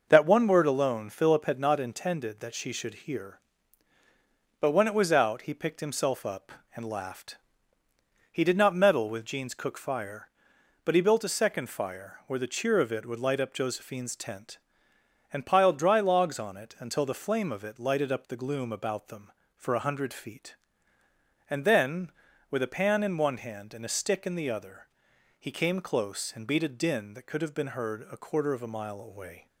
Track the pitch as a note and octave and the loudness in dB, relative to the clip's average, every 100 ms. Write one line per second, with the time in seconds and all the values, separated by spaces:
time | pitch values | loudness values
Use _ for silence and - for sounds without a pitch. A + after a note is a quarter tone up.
0 | _ D#3 D3+ A3 A3+ F3+ D3+ C3+ C#3 A2+ | _ 8 8 4 8 6 6 2 0 0
1 | G#2+ - D#3+ D#3 D#3 C3 C#3 D3 B2 - | -6 0 4 4 2 0 0 0 -2 -4
2 | F#3 E3+ A2+ G#2 A#2 - C3 A#2 A#2 G#2 | -4 -4 -6 -8 -12 -8 -8 -6 -8 -10
3 | - B2 G2 - _ _ _ _ _ _ | -8 -8 -8 -18 _ _ _ _ _ _
4 | _ _ _ _ _ _ D3+ D#3+ G#3+ G#3 | _ _ _ _ _ _ 2 4 4 2
5 | F3+ D3+ A2+ A#2+ - C#3+ E3 - D3+ - | 4 4 4 0 -10 -6 -8 -8 -8 -2
6 | C#3+ B2+ A2 F#2+ _ - _ - A2+ G#2 | -2 -2 -6 -8 _ -20 _ -12 -8 -8
7 | F#2 F#2 - - _ _ _ _ _ _ | -8 -14 -18 -20 _ _ _ _ _ _
8 | _ _ _ - E3 F#3 G#3 F3 G3 D3+ | _ _ _ 0 2 4 4 6 6 6
9 | G#2+ A2+ A2 C#3 B2+ - C3+ - - B2+ | 0 -4 -6 -8 -8 -6 -8 -6 -6 -6
10 | G2+ G#2+ - _ _ _ _ _ - E3 | -6 -12 -18 _ _ _ _ _ 2 4
11 | F#3 A3 G3+ - G#3+ - B2+ - G2 F#2 | 6 4 2 0 0 0 -8 -4 -6 -6
12 | G2 - - C3 B2+ - A3+ G#3 A#2+ A2 | -14 -18 -6 -4 -4 -2 2 2 2 -2
13 | A#2 A#2 C3 C3+ C3 - C3 - - C3 | -6 -2 0 0 -2 -2 -4 -4 -10 -10
14 | B2 - - F#2+ G#2+ - _ _ _ _ | -8 -10 -10 -12 -14 -20 _ _ _ _
15 | _ _ _ C#3+ - F#3+ F#3+ C#3+ E3+ A3 | _ _ _ -10 2 6 6 6 4 4
16 | G3 F3+ F3+ C3+ G#2 F#2 A2+ - A#2+ - | 4 4 2 -2 -8 -10 -16 -14 -4 -2
17 | C#3 B2+ - A3 F#3 G#2 G#2+ A2 B2+ C#3 | -2 -4 -2 -2 -2 -6 -8 -6 0 0
18 | C#3 C3 - B2 B2+ C#3+ A#2+ G#2 A2+ G#2+ | 0 -2 -4 -8 -4 -4 -4 -4 -4 -6
19 | - G#2+ G2+ _ _ _ - A#2+ C3+ C#3+ | -8 -18 -18 _ _ _ -2 0 0 -2
20 | C3 - - A2 - - _ _ _ _ | -4 -6 -14 -16 -20 -20 _ _ _ _
21 | _ _ _ _ _ C#3+ D3+ G#3+ C3 E3+ | _ _ _ _ _ 0 6 6 4 -4
22 | F3 _ _ _ _ C3+ B2+ - G3 G#3 | -10 _ _ _ _ -2 -2 0 0 2
23 | G#3 E3+ D3 B2 B2 G#2 G#2+ A#2 A2+ - | 0 0 0 0 -10 -14 -14 -12 -6 -4
24 | - F#3+ F#3+ F3 C#3+ G#2+ F#2+ F#2+ - _ | 0 0 0 -4 -2 -4 -6 -20 -20 _
25 | _ _ _ _ C#3+ - E3 F#3 - C3 | _ _ _ _ -10 -2 0 0 0 -2
26 | G2+ G2 - A#2+ A2 D3+ D#3+ A#2+ E3 B2+ | 0 -6 -10 -10 -2 0 0 -2 -2 -2
27 | G#2 G#2+ - D3+ D#3+ C#3+ C#3 B2+ A2+ G#2+ | -6 -16 -8 -6 -4 -6 -6 -4 -6 -6
28 | - A#2 - D#3 D3 B2+ A#2+ A2 G#2+ G2+ | -10 -16 -4 -2 0 -4 -6 -8 -8 -10
29 | F#2+ G2 F#2 F2 _ _ | -14 -14 -14 -16 _ _